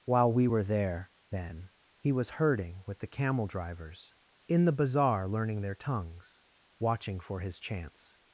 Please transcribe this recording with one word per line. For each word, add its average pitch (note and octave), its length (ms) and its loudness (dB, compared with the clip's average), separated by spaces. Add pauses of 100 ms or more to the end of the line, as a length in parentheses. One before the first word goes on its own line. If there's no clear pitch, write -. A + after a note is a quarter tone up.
"While B2 260 6
we B2 160 6
were A2+ 180 2
there, F#2+ 480 0 (180)
then, F2 400 -8 (300)
he C#3+ 120 2
was B2+ 200 0
herding F#2+ 540 0
with G2+ 140 -8
the G#2 80 -6
camel C3 400 0
drivers E2+ 680 -10 (340)
in E3+ 160 6
the E3+ 80 6
bazaar C3 560 2
learning G#2+ 340 0
their G2 140 -4
tongues, F2 680 -6 (340)
watching A2 420 -2
for F#2+ 200 -6
his F#2+ 200 -6
chance. - 600 -10 (140)